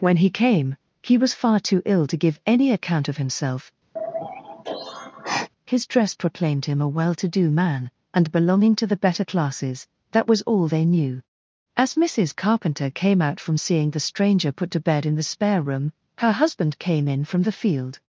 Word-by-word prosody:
When 180 -1 +4
he 190 +2 +4
came, 170 - +2 0.3
he 245 - +4
was 255 0 +2
far 225 -4 +2
too 190 -1 0
ill 180 -8 +2
to 165 - -3
give 160 -1 0
any 250 +4 +5
account 170 -8 -1
of 145 0 -4
himself; 130 -1 -4 1.9
his 250 -1 -1
dress 220 -7 +2
proclaimed 155 -5 -2
him 145 0 -1
a 145 - 0
well 165 +4 0
to 190 - -3
do 175 -1 +1
man, 150 -6 0 0.2
and 170 -4 +2
belonging 185 +6 +4
to 225 - -1
the 205 -2 -2
better 190 +1 +1
classes; 140 -7 -4 0.2
that 225 0 +2
was 220 -3 +4
all 200 -8 +1
they 160 +1 0
knew. 145 -7 +1 0.5
As 260 +4 +1
Missus 230 - +1
Carpenter 180 - -1
came 190 +6 +2
out 145 -2 -1
from 160 -1 -2
seeing 155 -1 0
the 150 -1 -2
stranger 195 -7 +2
put 175 +5 -6
to 170 - -2
bed 155 -1 0
in 155 0 0
the 155 -1 -2
spare 205 -3 0
room, 140 +1 -4 0.2
her 230 -2 +3
husband 205 - 0
came 155 -5 0
in 140 0 -1
from 180 +4 0
the 220 - -1
field. 140 - -3
170 Hz, 190 wpm, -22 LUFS, 145-205 Hz, 1.9 s, any